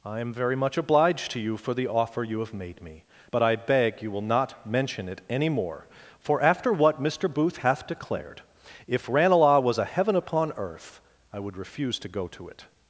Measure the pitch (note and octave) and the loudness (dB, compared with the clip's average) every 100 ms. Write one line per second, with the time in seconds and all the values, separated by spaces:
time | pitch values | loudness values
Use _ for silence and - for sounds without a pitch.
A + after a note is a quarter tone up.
0 | G2+ A2 A#2+ A#2 B2 C3 C3+ - D3 D3+ | -8 -6 -6 -2 -2 0 0 -2 4 6
1 | E3+ D#3 - B2 A2 A2 - B2 B2+ A2+ | 6 2 -6 -4 -4 -4 -4 -2 0 0
2 | A#2 - A2+ A2 A2+ G2+ F2+ F2 E2+ D#2+ | 0 -4 -4 -4 -6 -8 -10 -12 -16 -18
3 | _ - - A#2+ A2+ A2+ - C3+ A#2 - | _ -20 -4 2 4 2 2 2 2 -2
4 | A2 G2+ G#2+ A#2 C3 - G#2+ B2 C3 - | -6 -6 0 0 0 -8 -2 -2 -2 -6
5 | F#2 F#2+ - B2+ D#3 C3+ F2+ D2 - - | -8 -10 -6 -2 0 0 -4 -8 -16 -20
6 | - - - D3 D3 F3 C4 F#3 D3+ D3 | -20 -12 -2 4 4 4 0 4 4 4
7 | D3 - F#3+ D3 D#3+ - B2+ C3+ - E3+ | -4 -2 -2 0 -2 0 0 0 -6 -12
8 | - G2+ D2 - - _ - - - B2 | -6 -6 -6 -18 -20 _ -20 -20 -4 -4
9 | - C3 F3+ F3 D3 C#3+ B2 A#2 G2+ - | 0 2 6 6 6 6 4 0 -2 0
10 | G3 F#3+ - D#3+ D#3 - F#2+ D#2 - - | 0 0 0 -2 -2 -6 -8 -10 -20 -20
11 | _ _ _ G#2 G2+ F#2+ F#2 - C3+ G#2 | _ _ _ -10 -10 -10 -12 -6 -6 -6
12 | G2 G2 F2+ - E2+ - - _ | -8 -8 -8 -10 -16 -18 -20 _